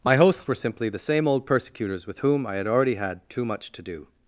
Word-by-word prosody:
My 130 +1 +6
hosts 170 +1 +5
were 130 - 0
simply 115 -1 -3
the 105 -2 -6
same 155 0 +1
old 135 -2 +2
persecutors 120 -9 -2
with - - -11
whom 140 -2 +2
I 100 - -5
had 100 +1 -3
already 125 +2 +3
had 95 -3 -5
too 125 - -4
much 110 -3 -6
to - - -13
do. - - -12
125 Hz, 250 wpm, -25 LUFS, 105-135 Hz, -, My